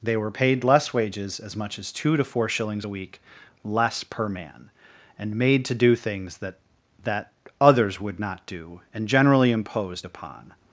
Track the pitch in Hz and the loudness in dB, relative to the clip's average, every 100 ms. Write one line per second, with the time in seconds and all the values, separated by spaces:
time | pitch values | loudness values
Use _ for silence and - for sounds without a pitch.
0 | 113 110 107 - 131 131 123 147 - 123 | 0 -2 -2 0 2 2 4 4 4 -2
1 | 107 101 98 - 107 107 104 - 98 - | -2 -4 -8 -8 -10 -10 -8 -10 -12 -4
2 | 151 156 127 123 110 - 110 104 104 98 | 0 0 0 -2 -2 -2 -4 -4 -6 -8
3 | 95 - _ - - _ 107 107 117 - | -12 -16 _ -20 -20 _ -4 0 0 -2
4 | - - 107 95 78 57 64 _ _ - | -10 -6 -6 -6 -10 -18 -20 _ _ -20
5 | _ - 107 107 127 139 127 120 120 117 | _ -12 -8 0 2 2 0 4 4 4
6 | 107 98 92 - 95 - _ _ _ _ | 0 -8 -10 -10 -12 -12 _ _ _ _
7 | 117 104 - _ - _ 143 123 104 87 | -4 -4 -6 _ -20 _ 4 4 0 -4
8 | 101 90 104 92 - 90 82 87 _ 110 | -10 -8 -8 -8 -14 -16 -14 -18 _ -10
9 | 107 135 139 135 127 113 101 113 95 87 | 2 6 6 6 4 2 -2 -6 -6 -10
10 | 87 - 76 57 55 - _ | -14 -14 -16 -16 -20 -20 _